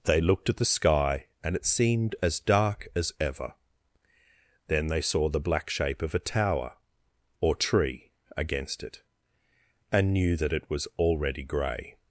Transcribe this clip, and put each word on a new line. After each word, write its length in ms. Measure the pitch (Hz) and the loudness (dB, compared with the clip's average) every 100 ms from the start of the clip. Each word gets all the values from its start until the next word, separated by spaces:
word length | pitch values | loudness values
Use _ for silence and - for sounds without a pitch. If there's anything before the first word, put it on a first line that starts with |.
They 160 | - 80 | 2 2
looked 280 | 85 98 - | 4 2 0
at 80 | - | -2
the 80 | |
sky 600 | 117 - 82 76 71 71 - _ | -2 2 4 4 2 -2 -8 _
and 120 | 82 | -4
it 100 | 90 | -2
seemed 500 | - - 117 117 110 - | -2 0 0 2 -2 -2
as 180 | 87 - | -2 -2
dark 500 | - 101 107 101 - | 2 2 2 -4 -6
as 180 | 90 82 - | -4 -4 -4
ever; 340 | 73 67 64 - _ _ _ _ _ _ _ _ _ _ - | -4 -4 -12 -12 _ _ _ _ _ _ _ _ _ _ -2
then 200 | 78 78 | -2 0
they 140 | 80 | -2
saw 280 | - 82 76 | 0 0 0
the 180 | 76 82 | 0 0
black 220 | 78 - | -2 -2
shape 320 | - 71 69 | -4 -4 -2
of 140 | 78 | -4
a 100 | - | -4
tower 480 | - 110 101 76 62 - _ _ _ _ _ _ | -2 0 0 -2 -4 -12 _ _ _ _ _ _
or 160 | 82 | 0
tree 560 | - - 104 69 65 _ _ _ | 2 2 2 2 -4 _ _ _
against 460 | - 76 69 69 - | -6 -4 -4 -6 -10
it 220 | - - _ _ _ _ _ _ _ _ _ | -12 -16 _ _ _ _ _ _ _ _ _
and 220 | 104 98 | 2 4
knew 220 | 95 90 82 | 2 2 2
that 160 | 76 | 0
it 180 | 76 - | -2 -2
was 160 | 73 - - | -6 -4 0
already 460 | 85 80 71 65 | 2 2 -2 -4
grey. 540 | 67 71 69 60 - - _ | -4 -2 -2 -4 -12 -20 _